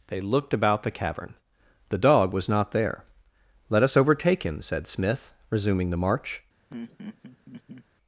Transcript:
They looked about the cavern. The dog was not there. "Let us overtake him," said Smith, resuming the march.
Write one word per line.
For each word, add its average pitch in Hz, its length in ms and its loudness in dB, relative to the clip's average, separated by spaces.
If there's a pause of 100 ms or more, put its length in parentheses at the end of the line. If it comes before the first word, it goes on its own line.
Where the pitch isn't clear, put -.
They 98 140 -6
looked 120 320 -2
about 107 300 2
the 110 80 -4
cavern. - 440 -8 (540)
The 101 80 -2
dog 98 360 4
was 95 160 -2
not 104 220 0
there. - 340 -2 (640)
"Let 107 140 4
us 135 120 2
overtake 151 480 4
him," 78 200 -4
said - 240 -6
Smith, - 480 -2 (160)
resuming 98 400 0
the 87 100 -2
march. 98 420 -2 (1600)